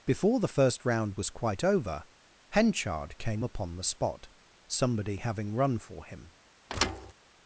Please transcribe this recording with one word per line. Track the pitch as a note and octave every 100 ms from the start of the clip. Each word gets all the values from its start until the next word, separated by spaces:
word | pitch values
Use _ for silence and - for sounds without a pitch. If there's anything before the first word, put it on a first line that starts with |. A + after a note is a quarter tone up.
Before | - B2+ F#3+ B3+
the | G3
first | - C3 -
round | B2 A2+ G#2+ G2
was | G2
quite | - A#2 G2
over | F3+ G3+ G2+ D2+ - - _ _ -
Henchard | G3+ A3+ - G#2+ D#2 C#2+ -
came | A#2+ G#2+
upon | A#2+ - F2+ F2
the |
spot, | - - A2 - - - - - -
somebody | - B2+ A2+ G2+ G2
having | A#2+ G#2 G#2
run | A2 C#3 A2+
for | - D#2+
him. | - - - - - - - - - - - - _ -